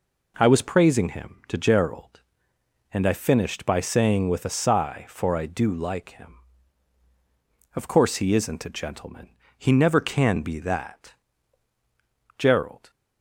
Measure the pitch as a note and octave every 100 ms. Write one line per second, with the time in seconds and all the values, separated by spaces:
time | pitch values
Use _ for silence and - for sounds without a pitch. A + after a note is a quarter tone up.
0 | _ _ _ - A#2 C3 - F#3 E3+ B2
1 | E2+ D#2+ C#2+ - - F2 A2 G#2+ E2 -
2 | - _ _ _ _ _ _ _ _ G2+
3 | F#2+ F2 - B2+ F2 - - F2+ - A#2+
4 | A2+ G2+ F#2 E2+ - - - G#2 D2+ -
5 | - - F2+ E2+ D#2+ F2 A#2 E2+ E2+ F#2
6 | - - - - _ _ _ _ _ _
7 | _ _ _ _ _ _ _ - - E3
8 | A#2+ - F#2+ G#2+ G#2+ D#2 - - F2+ D#2
9 | E2+ - - _ _ _ - C3 E3 D#3+
10 | - - B2+ E2+ D#2+ D#2 E2+ F2 - -
11 | - _ _ _ _ _ _ _ _ _
12 | _ _ _ - C3+ A#2 - - _ _
13 | _ _